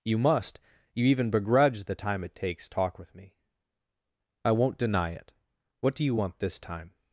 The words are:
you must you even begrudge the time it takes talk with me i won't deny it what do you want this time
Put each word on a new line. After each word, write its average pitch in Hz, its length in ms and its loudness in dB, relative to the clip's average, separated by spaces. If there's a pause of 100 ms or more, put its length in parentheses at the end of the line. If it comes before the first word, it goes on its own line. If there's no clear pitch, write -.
you 110 140 0
must 127 420 0 (340)
you 120 120 0
even 127 240 2
begrudge 110 540 2
the 95 120 -6
time 101 280 -4
it - 120 -12
takes - 320 -6
talk 92 300 -2
with - 180 -20
me 95 220 -20 (1040)
i 113 80 4
won't 120 260 2
deny 95 340 0
it - 220 -14 (460)
what 135 160 0
do 156 80 -4
you 135 120 0
want 104 260 -2
this - 200 -4
time 85 340 -12 (200)